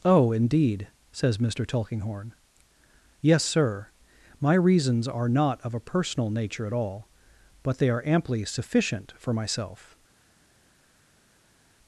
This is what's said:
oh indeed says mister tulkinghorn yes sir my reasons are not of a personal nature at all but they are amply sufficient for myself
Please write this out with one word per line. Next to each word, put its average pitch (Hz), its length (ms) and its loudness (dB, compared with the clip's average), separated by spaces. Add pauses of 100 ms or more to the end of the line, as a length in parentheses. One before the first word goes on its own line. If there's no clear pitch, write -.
oh 160 280 6
indeed 113 560 2 (240)
says 117 300 -2
mister 117 240 -2
tulkinghorn 110 680 -6 (880)
yes 156 240 4
sir 107 440 -2 (520)
my 143 140 2
reasons 139 560 4
are 120 180 -4
not 131 340 2
of 117 120 -8
a 117 60 -6
personal 131 500 -4
nature 110 360 -4
at 107 60 -6
all 107 380 -6 (540)
but 131 160 -2
they 135 100 4
are 120 180 -2
amply 131 380 0
sufficient - 720 -2
for 123 160 -4
myself 104 640 -8 (1900)